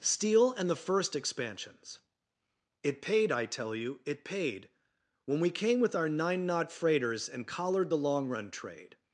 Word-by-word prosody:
Steel 220 Hz, +5 st, +5 dB
and 185 Hz, -6 st, -2 dB
the 170 Hz, -, +2 dB
first 185 Hz, -2 st, 0 dB
expansions. 145 Hz, -, -6 dB, 0.8 s
It 140 Hz, -1 st, -2 dB
paid, 215 Hz, +1 st, +3 dB
I 120 Hz, -1 st, +1 dB
tell 110 Hz, 0 st, -5 dB
you, 120 Hz, +5 st, -5 dB
it 145 Hz, 0 st, -6 dB
paid, 175 Hz, -, -4 dB, 0.6 s
When 140 Hz, +2 st, +1 dB
we 175 Hz, +1 st, +3 dB
came 225 Hz, +7 st, +2 dB
with 225 Hz, -3 st, +3 dB
our 160 Hz, -1 st, +1 dB
nine 175 Hz, +4 st, 0 dB
knot 170 Hz, -2 st, 0 dB
freighters 145 Hz, -10 st, +1 dB
and 125 Hz, -2 st, -8 dB
collared 180 Hz, -, -1 dB
the 160 Hz, -, +3 dB
long 145 Hz, -1 st, 0 dB
run 110 Hz, -6 st, -5 dB
trade. -, -, -13 dB
165 Hz, 170 wpm, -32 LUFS, 140-185 Hz, 0.8 s, Steel